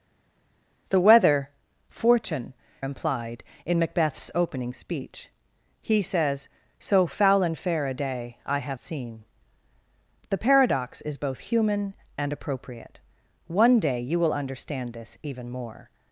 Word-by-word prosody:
The 190 - +4
weather, 180 -9 +6 0.4
fortune, 220 - +1 0.3
implied 120 -3 -4 0.2
in 175 +1 +1
Macbeth's 165 -3 0
opening 130 -8 -2
speech. - - -6 0.5
He 215 -2 +1
says, 150 -7 +2 0.3
'So 190 -3 +6
foul 195 +1 +3
and 165 -2 -1
fair 165 -6 -2
a 130 - -3
day 125 -4 -5
I 140 0 0
have 135 -2 -6
seen.' 120 -8 -1 1.1
The 195 - 0
paradox 245 - +3
is 150 -2 -3
both 135 -3 -4
human 205 -4 -1 0.2
and 145 0 -2
appropriate. 130 -4 -9 0.5
One 230 +7 +5
day 135 -9 -1
you 155 +8 -2
will 165 -2 +2
understand 135 -3 -4
this 115 -1 -2
even 125 -4 -8
more. 120 -3 -10
145 Hz, 125 wpm, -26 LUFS, 130-190 Hz, 1.1 s, weather